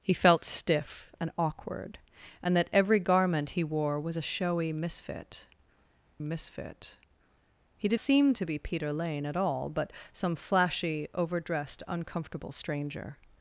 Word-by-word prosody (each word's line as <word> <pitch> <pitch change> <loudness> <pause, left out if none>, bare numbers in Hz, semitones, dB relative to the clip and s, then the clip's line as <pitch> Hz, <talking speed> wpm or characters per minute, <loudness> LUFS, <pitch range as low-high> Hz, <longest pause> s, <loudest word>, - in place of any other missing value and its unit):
He 190 - +2
felt 170 -2 +7
stiff 150 -4 +1
and 165 -1 -3
awkward, 160 -2 -4 0.4
and 180 0 +2
that 175 - +3
every 200 +2 +6
garment 180 -5 +3
he 175 - 0
wore 150 -2 -1
was 165 +2 -4
a - - -2
showy 170 -1 -1
misfit 165 +2 -6 0.8
misfit. 155 +2 -8 0.8
He 210 - 0
did 230 +1 +3
seem 275 +2 +6
to 195 -5 -3
be 155 -2 -3
Peter 150 -1 -4
Lane 150 -2 -3
at 145 +3 -5
all, 190 -1 -1
but 155 0 -3 0.2
some 180 -4 -1
flashy, 170 -4 +1
overdressed, 170 -4 -3
uncomfortable 170 -4 -6
stranger. 145 0 -5
165 Hz, 140 wpm, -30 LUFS, 155-180 Hz, 0.8 s, felt